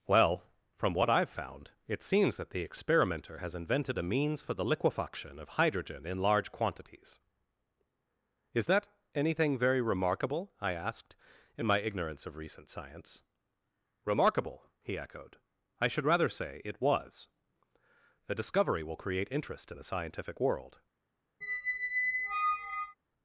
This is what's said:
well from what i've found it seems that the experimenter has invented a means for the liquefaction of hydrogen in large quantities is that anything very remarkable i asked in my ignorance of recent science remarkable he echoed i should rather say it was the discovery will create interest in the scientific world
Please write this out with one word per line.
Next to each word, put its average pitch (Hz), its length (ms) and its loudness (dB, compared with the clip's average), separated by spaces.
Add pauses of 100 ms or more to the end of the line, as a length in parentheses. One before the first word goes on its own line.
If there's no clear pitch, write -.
well 90 360 6 (320)
from 95 180 0
what 92 160 4
i've 151 200 4
found 69 420 -10 (160)
it 107 160 -4
seems 180 340 2
that 85 140 -8
the 87 120 -4
experimenter 87 760 0
has 87 160 -6
invented 95 420 0
a 87 60 0
means 139 380 0
for - 120 -6
the 92 120 0
liquefaction 92 760 -2
of 78 100 -12
hydrogen 87 560 -2
in 92 140 -2
large 104 320 4
quantities - 640 -4 (1400)
is 117 140 2
that 196 200 4 (280)
anything 151 420 2
very 127 240 4
remarkable 113 760 2
i 95 140 -2
asked 87 420 -6 (400)
in 117 100 -2
my 104 140 4
ignorance 92 480 -4
of 76 80 -10
recent 78 340 -10
science 76 540 -12 (800)
remarkable 104 640 2 (100)
he 98 180 -6
echoed 71 400 -12 (420)
i 123 80 2
should 131 160 -2
rather 160 240 4
say 76 360 -6
it 104 160 -8
was 95 480 0 (1000)
the 101 80 0
discovery 107 480 0
will 80 120 -6
create 95 360 -2
interest - 400 -6
in 85 60 -10
the - 80 -12
scientific 90 580 -6
world 82 380 -2 (2500)